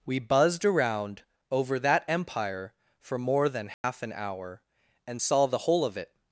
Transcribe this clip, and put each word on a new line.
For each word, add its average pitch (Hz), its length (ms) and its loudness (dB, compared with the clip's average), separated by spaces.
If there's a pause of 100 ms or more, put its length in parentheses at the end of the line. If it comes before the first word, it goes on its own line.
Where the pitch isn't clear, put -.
We 131 120 -2
buzzed 147 480 4
around 113 580 0 (280)
over 131 280 0
that 139 280 2
empire 107 680 -4 (240)
for - 200 -6
more 135 320 2
than 113 180 -6
half - 340 -6
an 113 100 -8
hour, 95 500 -8 (440)
and 120 160 -8
saw 139 260 4
the 127 120 -2
whole 165 260 2
of 104 120 -4
it. 90 160 -10 (200)